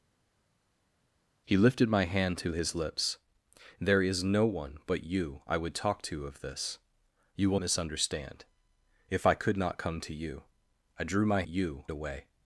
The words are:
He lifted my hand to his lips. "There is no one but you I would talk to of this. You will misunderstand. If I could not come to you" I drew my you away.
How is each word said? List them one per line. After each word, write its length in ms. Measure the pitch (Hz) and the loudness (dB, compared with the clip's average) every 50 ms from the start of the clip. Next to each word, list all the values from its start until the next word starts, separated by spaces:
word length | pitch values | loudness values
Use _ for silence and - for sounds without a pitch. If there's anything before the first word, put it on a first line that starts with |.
| _ _ _ _ _ _ _ _ _ _ _ _ _ _ _ _ _ _ _ _ _ _ _ _ _ _ _ _ _ | _ _ _ _ _ _ _ _ _ _ _ _ _ _ _ _ _ _ _ _ _ _ _ _ _ _ _ _ _
He 140 | - 98 95 | 2 4 8
lifted 300 | 104 127 - - 131 110 | 8 6 6 6 4 4
my 160 | 110 101 92 | 4 2 2
hand 340 | 85 92 98 95 92 87 - | 2 2 0 0 0 -2 -2
to 140 | - 92 | -4 -4
his 220 | 80 85 82 - - | -2 -2 -4 -2 -2
lips. 440 | 85 78 - - - - - - _ _ _ _ _ _ _ _ - - - - _ | -4 -4 -4 -4 -4 -4 -4 -6 _ _ _ _ _ _ _ _ -20 -20 -20 -12 _
"There 220 | 90 92 98 95 | 2 2 4 4
is 220 | 92 92 92 90 | 4 2 0 0
no 240 | 90 98 101 104 110 | 0 2 4 4 2
one 320 | 113 95 82 71 69 73 80 _ | 2 0 -4 -8 -8 -12 -12 _
but 160 | - 92 82 | -4 -4 -2
you 400 | - 82 90 95 85 71 67 67 _ | -2 -2 -2 -2 -2 -2 -6 -12 _
I 120 | - - 85 | -4 -2 -2
would 160 | 82 82 80 | -2 -4 -6
talk 260 | - - 104 101 - | -2 -2 -2 -2 -2
to 220 | - - 85 73 71 | -6 -10 -8 -8 -8
of 160 | 71 69 - | -10 -10 -10
this. 380 | - 67 71 - - - - - _ _ _ _ _ _ _ _ _ _ _ | -10 -10 -8 -6 -8 -8 -8 -10 _ _ _ _ _ _ _ _ _ _ _
You 160 | - 98 95 | 0 2 2
will 100 | 95 95 | 2 2
misunderstand. 840 | 90 87 - - 85 78 78 - - - - 78 67 - - - - _ _ _ _ _ _ _ _ _ _ _ _ _ | 0 0 -2 -2 -2 -4 -2 -4 -2 -2 -2 -6 -6 -10 -14 -18 -20 _ _ _ _ _ _ _ _ _ _ _ _ _
If 160 | 92 92 - | -4 4 6
I 80 | 92 87 | 4 4
could 220 | - - 110 104 | 6 2 0 0
not 220 | 98 92 87 - - | 2 0 -2 -2 -4
come 220 | - 90 82 82 | -4 -4 -4 -4
to 120 | - - 80 | -6 -8 -8
you" 300 | 76 80 78 69 71 - _ _ _ _ _ _ _ _ _ _ - | -8 -8 -8 -8 -10 -14 _ _ _ _ _ _ _ _ _ _ -8
I 40 | |
drew 240 | 82 82 92 101 107 | -6 0 2 2 2
my 160 | 107 104 98 90 | 4 2 0 0
you 400 | 82 80 92 92 82 71 69 - - | -2 -2 -2 -2 -2 -4 -8 -8 -8
away. 340 | 80 73 76 73 67 65 - _ _ _ _ | -8 -6 -6 -8 -8 -10 -12 _ _ _ _